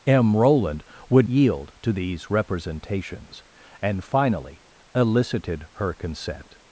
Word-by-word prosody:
M. 125 -6 +6
Roland 115 - +4 0.3
would 125 -3 +6
yield 125 - +2
to 115 - 0
these 90 -3 -6
representations 95 -2 -5 0.4
and 100 -2 -2
finally 135 +1 -1 0.3
elicited 110 -10 0
her - - -4
consent. 80 -4 -10
105 Hz, 105 wpm, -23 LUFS, 85-125 Hz, 0.4 s, M